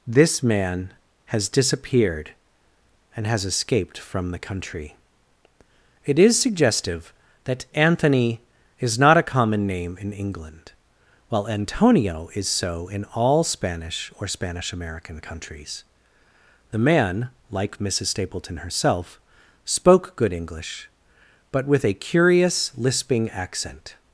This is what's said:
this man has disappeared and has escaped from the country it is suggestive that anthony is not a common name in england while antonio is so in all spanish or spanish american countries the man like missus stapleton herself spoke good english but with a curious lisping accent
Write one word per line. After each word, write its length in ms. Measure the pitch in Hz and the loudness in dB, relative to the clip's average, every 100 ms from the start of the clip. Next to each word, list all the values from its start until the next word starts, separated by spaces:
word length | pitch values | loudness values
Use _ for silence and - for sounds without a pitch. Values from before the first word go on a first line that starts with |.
| - | 2
this 360 | 120 160 - | 4 4 4
man 500 | 123 104 92 90 95 - _ _ _ | 0 0 0 -4 -8 -16 _ _ _
has 240 | 113 98 | -4 0
disappeared 800 | - 131 139 - 127 101 78 76 - _ _ _ _ _ _ _ - | 0 0 -2 0 2 2 0 -10 -20 _ _ _ _ _ _ _ -6
and 100 | 107 | -2
has 180 | 117 | -2
escaped 540 | 95 - - 117 87 - | -2 -4 0 0 -2 -10
from 340 | - 95 87 | -8 -6 -4
the 60 | 87 | -6
country 580 | - 98 - 87 76 _ _ _ _ _ _ _ _ _ _ _ - | -8 -8 -8 -10 -12 _ _ _ _ _ _ _ _ _ _ _ -2
it 120 | 143 | 6
is 220 | 214 220 | 6 6
suggestive 720 | 262 185 127 - - 82 - _ _ _ | 0 2 2 2 -4 -6 -10 _ _ _
that 220 | - 127 - | -6 -6 -4
anthony 680 | - 160 170 156 131 117 113 _ _ _ _ | 2 2 4 4 4 2 -2 _ _ _ _
is 200 | 123 110 | -4 4
not 200 | 143 165 | 6 6
a 40 | |
common 440 | 160 127 113 107 101 | 4 0 2 2 0
name 320 | 92 87 92 | -2 -6 -8
in 140 | 101 | -10
england 580 | 101 101 92 78 80 - _ _ _ _ _ _ | -6 -8 -8 -12 -18 -20 _ _ _ _ _ _
while 200 | 107 107 | -4 -2
antonio 840 | 104 104 - 233 214 101 80 85 | -4 -4 4 6 6 2 -4 -8
is 140 | 104 95 | -6 -4
so 400 | - 92 85 90 | -4 -4 -6 -6
in 160 | 101 101 | -8 -6
all 300 | 113 120 151 | 0 2 4
spanish 680 | 165 - 95 85 80 - - - | 0 -4 -4 -6 -8 -10 -10 -10
or 100 | 98 | -10
spanish 460 | - 92 87 - | -6 -6 -6 -8
american 480 | 87 85 82 - 78 | -8 -10 -12 -14 -16
countries 640 | - 82 - 78 73 - _ _ _ _ _ _ _ _ _ | -12 -14 -14 -16 -14 -16 _ _ _ _ _ _ _ _ _
the 80 | 110 | 0
man 500 | 127 165 101 92 123 _ _ | 4 4 2 -2 -6 _ _
like 300 | 95 101 - | -4 -4 -4
missus 280 | 101 - 95 | -4 -4 -4
stapleton 500 | - 92 90 - 85 | -4 -4 -8 -10 -12
herself 600 | 87 - 151 90 87 - _ _ _ _ - | -8 -2 0 0 -4 -16 _ _ _ _ -8
spoke 500 | - 185 185 - - | 2 6 6 4 -2
good 160 | 107 | -2
english 560 | 87 82 80 - - - _ _ _ _ _ _ | -2 -8 -10 -12 -14 -16 _ _ _ _ _ _
but 160 | 135 135 | -4 2
with 160 | 143 | 2
a 100 | 107 | 2
curious 760 | 95 - 170 175 180 180 - - | -2 0 4 6 6 4 0 -4
lisping 540 | - 123 127 - 117 113 | -2 0 0 0 0 0
accent 680 | 98 92 - 65 69 - - _ | -4 -8 -8 -10 -12 -20 -20 _